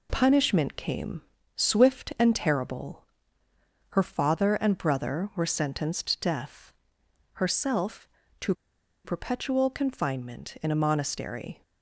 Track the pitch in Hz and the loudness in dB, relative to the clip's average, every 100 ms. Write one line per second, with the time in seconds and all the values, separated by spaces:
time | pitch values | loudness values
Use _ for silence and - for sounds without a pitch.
0 | _ - 262 277 - 175 139 - - - | _ 2 4 4 4 2 0 -4 -6 -4
1 | - 160 _ _ _ - - 208 262 - | -6 -8 _ _ _ -4 0 6 6 6
2 | - - 233 226 - 143 127 131 139 - | -12 2 4 4 2 0 -2 -6 -8 -12
3 | _ _ _ _ _ _ _ _ _ - | _ _ _ _ _ _ _ _ _ 0
4 | 185 - 147 160 202 208 208 196 165 135 | 0 0 0 2 2 2 0 0 0 0
5 | - 147 202 - 165 - 147 - 156 175 | -2 -4 -4 -4 -2 0 -2 -2 -4 -4
6 | - - 180 147 135 - - _ _ _ | -4 -2 -2 -2 -6 -14 -20 _ _ _
7 | _ _ _ - 185 - 277 226 196 - | _ _ _ -4 -2 -2 0 0 -2 -6
8 | - _ _ _ - 180 _ _ _ _ | -20 _ _ _ -4 -4 _ _ _ _
9 | - 175 - 247 - 262 262 262 269 - | -8 -8 -4 -6 -2 0 0 0 -4 -2
10 | 143 135 123 120 - - 156 156 151 151 | -4 -2 -8 -12 -14 -6 0 2 2 2
11 | 139 - - 117 - - _ _ | -2 -6 -8 -8 -10 -14 _ _